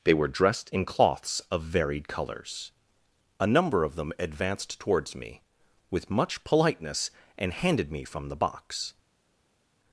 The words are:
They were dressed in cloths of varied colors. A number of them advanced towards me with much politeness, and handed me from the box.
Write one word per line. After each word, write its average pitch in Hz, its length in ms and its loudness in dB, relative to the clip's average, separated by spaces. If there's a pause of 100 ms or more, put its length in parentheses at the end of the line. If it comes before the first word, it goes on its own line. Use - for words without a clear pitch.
They 82 120 8
were 76 120 2
dressed 92 440 2
in 147 120 0
cloths - 580 2 (100)
of 87 100 -2
varied 80 460 -2
colors. - 640 -8 (680)
A 98 80 4
number 127 360 4
of 76 120 -2
them 80 220 -4
advanced 92 640 -6
towards 85 360 0
me 58 260 -12 (500)
with 90 180 -2
much 117 340 0
politeness, 147 680 2 (260)
and 92 140 -2
handed 104 420 0
me 69 140 -6
from 71 240 -8
the 73 80 -8
box. - 560 -4 (1000)